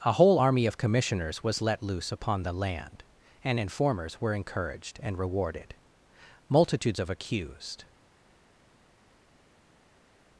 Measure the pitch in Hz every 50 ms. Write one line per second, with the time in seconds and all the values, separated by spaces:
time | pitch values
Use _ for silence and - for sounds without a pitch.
0 | - 117 110 - 175 196 190 143 127 135 131 127 117 107 - - - 110 107 127
1 | - - 110 92 82 78 78 - - 113 104 - 110 110 107 - - 98 95 87
2 | - - 110 - - - 104 95 87 87 87 92 98 95 90 78 - - - -
3 | - - - - _ - - - - 135 120 117 104 92 - - 143 143 123 90
4 | - 120 - - 120 110 104 101 92 - - 101 87 76 - - - - - -
5 | - 110 95 90 92 92 90 98 92 82 - - - - - - _ _ _ _
6 | _ _ - - - - - - _ _ 131 151 170 - - 123 - 123 98 -
7 | 95 85 92 - - - 123 101 82 69 65 - - - - - - - _ _
8 | _ _ _ _ _ _ _ _ _ _ _ _ _ _ _ _ _ _ _ _
9 | _ _ - _ _ _ _ _ _ _ _ _ _ _ _ _ _ _ _ _
10 | _ _ _ _ _ _ _